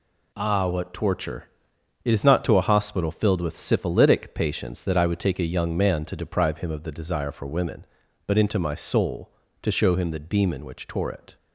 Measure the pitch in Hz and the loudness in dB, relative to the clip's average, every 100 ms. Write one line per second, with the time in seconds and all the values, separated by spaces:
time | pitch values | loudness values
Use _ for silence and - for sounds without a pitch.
0 | _ _ _ - 107 101 92 90 90 - | _ _ _ -6 0 2 2 0 -4 -2
1 | 104 92 - 60 - _ _ _ _ _ | 0 0 -4 -10 -12 _ _ _ _ _
2 | 123 110 139 131 - 101 87 104 - 95 | 0 4 6 4 4 4 6 2 2 -2
3 | 82 - 107 92 87 - - 113 92 90 | -4 0 2 2 -2 -4 0 0 2 4
4 | 147 - - - 78 73 60 60 - 90 | 4 4 0 -4 -2 -2 -8 -6 0 2
5 | 87 85 98 92 85 87 85 85 98 80 | 2 0 -2 0 -2 0 0 2 2 0
6 | 78 80 80 - 82 78 85 78 80 76 | -4 -8 -4 0 0 0 -6 -6 -8 -8
7 | 82 80 71 - 69 80 87 - - _ | -4 -4 -4 -6 -6 -4 -4 -6 -18 _
8 | _ _ - 101 107 104 80 76 - 117 | _ _ -2 0 2 0 -2 -2 0 0
9 | 85 58 - _ _ _ - - 98 90 | 0 -4 -12 _ _ _ -4 2 2 2
10 | 85 78 78 101 98 69 69 - - 101 | 0 -4 -2 0 0 -2 -10 -14 -10 -6
11 | 76 - - _ _ | -6 -6 -16 _ _